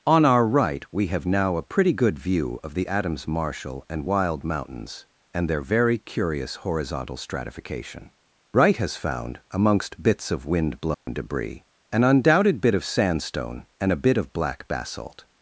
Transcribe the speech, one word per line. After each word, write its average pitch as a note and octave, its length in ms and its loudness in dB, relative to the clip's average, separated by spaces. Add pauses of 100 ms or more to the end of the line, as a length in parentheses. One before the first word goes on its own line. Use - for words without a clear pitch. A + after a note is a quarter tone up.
On D#3+ 180 6
our B2 220 6
right G#2+ 440 0
we F#2+ 160 0
have E2 200 -2
now F#2+ 300 2
a D#2+ 60 -4
pretty F#3 300 2
good G2 240 2
view C#2 460 0
of D2+ 100 -10
the F2 140 -2
Adams F2+ 400 -4
Marshall D2+ 600 -6
and D#2 200 -6
Wild F2 400 0
Mountains C2 600 -8 (260)
and F2 160 0
their D#2 120 0
very A2+ 380 0
curious D#2 600 -4
horizontal C#2 600 -6
stratification. - 960 -10 (420)
Wright D#3+ 240 4
has G2+ 180 -2
found, B1 440 -6 (100)
amongst G2+ 540 2
bits - 260 2
of C#2 160 -4
wind D#2+ 340 0
blown D2+ 340 -4
debris, A#1+ 500 -6 (280)
an A2+ 120 4
undoubted D3 580 4
bit A2+ 140 4
of F2 100 0
sandstone D2 800 -2 (160)
and F#2+ 100 2
a D2+ 120 -2
bit B2+ 140 4
of D2+ 160 -4
black D2 340 -4
basalt. - 580 -8 (160)